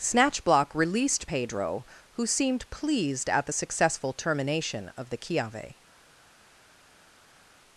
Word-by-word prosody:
Snatchblock 235 - +4
released 210 - +2
Pedro, 120 - -4 0.3
who 235 - -2
seemed 255 +1 +1
pleased 180 - -1
at 145 - +2
the 150 - -3
successful 150 -2 +1
termination 145 - -2
of 130 -2 -11
the 120 - -6
chiave. 115 -11 -5
155 Hz, 100 wpm, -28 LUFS, -, 0.3 s, Snatchblock